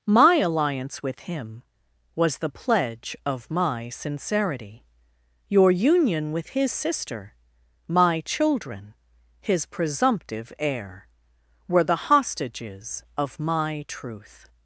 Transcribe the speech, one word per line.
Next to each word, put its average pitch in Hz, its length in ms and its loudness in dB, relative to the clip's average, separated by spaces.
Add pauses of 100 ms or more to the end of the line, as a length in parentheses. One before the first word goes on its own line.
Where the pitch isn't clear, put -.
My 269 320 6
alliance 147 640 -2
with 131 200 -6
him 123 420 -8 (520)
was 165 240 2
the 156 100 -4
pledge 139 640 -2 (100)
of 131 240 -4
my 139 400 -2
sincerity, 143 920 -6 (640)
your 190 240 6
union 185 600 2
with 160 180 -4
his 269 220 0
sister, - 640 -6 (520)
my 170 340 4
children, 127 720 -2 (460)
his 180 260 0
presumptive 156 920 -2
heir, 107 480 -6 (600)
were 175 160 4
the 165 240 0
hostages 117 960 0 (140)
of 143 220 -4
my 156 480 -2
truth. - 640 -12 (160)